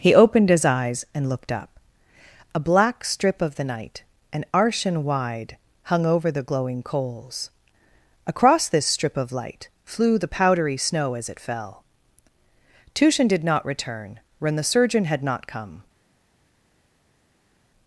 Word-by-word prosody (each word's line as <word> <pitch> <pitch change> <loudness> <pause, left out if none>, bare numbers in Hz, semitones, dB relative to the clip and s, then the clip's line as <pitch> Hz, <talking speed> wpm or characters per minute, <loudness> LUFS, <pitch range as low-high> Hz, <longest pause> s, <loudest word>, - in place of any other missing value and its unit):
He 180 - +6
opened 225 -3 +8
his 175 -3 +5
eyes 125 -1 0
and 140 -3 -3
looked 130 -1 -6
up. - - -8 0.8
A - - 0
black 195 +9 +3
strip 195 -2 0
of 165 -5 -2
the 145 - -6
night, 120 -6 -9 0.3
an 150 -1 -5
arshin 190 -4 +1
wide, 125 -6 -5 0.3
hung 170 -2 0
over 170 0 +1
the 145 -2 -4
glowing 130 -2 -4
coals. 125 -3 -7 0.7
Across 275 +7 +4
this 155 -5 +1
strip 155 -2 0
of 130 -3 -4
light 125 -2 -10 0.2
flew 225 0 +1
the - - -4
powdery 180 -7 +2
snow 140 -1 -1
as 120 -1 -7
it - - -14
fell. 110 -5 -10 1.1
Tushin 290 -3 +5
did 190 -6 +1
not 155 -3 +1
return; 115 -6 -8 0.2
when 155 0 -1
the 155 - -3
surgeon 230 - +3
had 150 -4 -2
not 130 -4 -4
come. 105 -2 -13
150 Hz, 145 wpm, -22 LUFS, 125-185 Hz, 1.1 s, opened